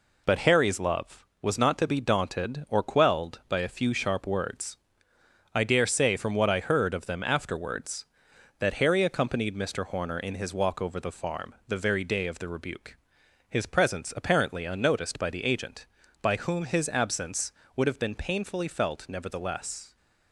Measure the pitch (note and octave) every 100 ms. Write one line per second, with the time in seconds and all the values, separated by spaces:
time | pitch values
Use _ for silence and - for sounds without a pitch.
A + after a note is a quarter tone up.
0 | _ _ - F#2+ - E3+ A2+ F#2+ F2+ E2+
1 | - - _ _ G#2 G2+ B2+ D#3 D#3+ C#3+
2 | A#2+ G#2 F2+ - F#2 C#3 C#3+ G#2+ - D3
3 | D3+ E2 E2+ - _ F#2 F2+ - B2 A#2+
4 | G2+ F#2+ - F#2+ - - - - _ _
5 | _ _ _ _ _ A2+ G#2+ B2 A#2 -
6 | C3 F#2+ A2 G#2 G#2+ F#2 - D#3 F#2+ F2
7 | - F2 - C#3+ - E2 E2 A1 - -
8 | - _ _ - - _ G2+ - C#3+ F#3
9 | F#3 - B2 B2 A2 G2 G2 - F#2 F#2
10 | E2+ E2+ G2 G2 F#2+ F#2+ F#2+ - F2+ F2
11 | F2 - F2 D#2 - - - G2 G#2 G2+
12 | F2+ G#2 F2+ E2 F2+ E2+ F#2 - - -
13 | _ _ _ _ _ A#2+ - - E3+ F2+
14 | - - - E3+ G2 F2+ E2+ F#2 C#3 C#3+
15 | E2 - F2 F2 A2+ B2+ - - - _
16 | _ _ G#2 G#2 - F3 D#3+ E3+ D#3 B2+
17 | A2+ - F2 F#2 - _ _ - C#3 C3
18 | A2 G#2+ - F#3+ G3+ F#3 E3+ - F#2+ -
19 | - F#2 F2+ F2+ F2+ E2 - - - _
20 | _ _ _